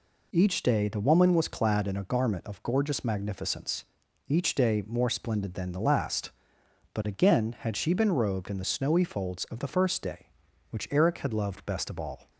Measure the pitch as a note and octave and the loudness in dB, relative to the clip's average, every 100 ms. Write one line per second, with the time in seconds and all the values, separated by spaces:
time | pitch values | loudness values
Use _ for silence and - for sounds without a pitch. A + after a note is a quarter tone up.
0 | _ _ _ E3+ G3+ - B2 A2 G#2 G#2 | _ _ _ 2 4 4 2 2 2 0
1 | A2+ E3+ F3+ F3 - - A2 G#2 G2 G2 | 4 6 6 4 0 0 2 2 0 -4
2 | F#2+ B2 B2+ F#2+ - G2 - C3 C#3+ C#3+ | -2 0 0 -2 -6 -8 -2 -2 0 -2
3 | A#2 G#2 G2+ G2+ F#2+ - - - - _ | -2 -2 -4 -4 -6 -6 -6 -10 -12 _
4 | _ _ _ E3 - - A#2 G#2+ G2 A#2 | _ _ _ 0 0 2 2 2 -2 -2
5 | B2 - - G#2+ G2 F#2 F#2 F2 A#2+ C3+ | 0 -2 -2 -2 -2 -4 -6 -2 0 0
6 | D2+ - - _ _ _ _ _ _ - | -2 -8 -10 _ _ _ _ _ _ -4
7 | G#2+ F#2+ F#3+ C#3+ A2 - A#2 A2+ D3+ - | -4 2 4 4 2 -4 -4 -2 0 2
8 | A3 D#3 G#2+ F#2+ F2+ G2 F2+ - C#3 E3+ | 2 2 2 0 -4 -6 -4 -4 0 2
9 | F3+ G#2+ F#2 F#2 - A#2 C#3 F#3 F#3 - | 0 -2 -4 -6 -8 -6 -2 0 0 -2
10 | F2+ D#2+ _ _ _ _ _ A2+ - C#3+ | -6 -8 _ _ _ _ _ -8 0 4
11 | E3 E3+ A2 G#2+ G2+ G2 - F#2 - F2 | 2 2 -4 -2 -2 -4 -6 -4 -4 -6
12 | D2+ C2+ - | -6 -8 -16